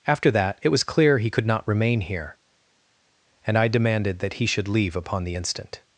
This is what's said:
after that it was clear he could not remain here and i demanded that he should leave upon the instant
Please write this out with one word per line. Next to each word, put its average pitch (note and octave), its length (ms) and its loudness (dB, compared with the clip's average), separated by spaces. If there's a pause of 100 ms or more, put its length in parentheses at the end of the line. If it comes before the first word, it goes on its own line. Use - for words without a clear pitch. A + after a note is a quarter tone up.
after D3 260 2
that G2+ 300 0
it - 80 0
was C#3+ 160 2
clear D3 360 2
he A2 120 0
could A2 180 0
not A2 200 0
remain A2 360 2
here E2 340 -8 (1080)
and A2 120 2
i A2+ 100 4
demanded A2 520 0
that G2 140 -4
he A#2 120 -2
should G2+ 220 -2
leave G2+ 280 0
upon F2+ 280 -4
the F2+ 140 -6
instant - 460 -8 (160)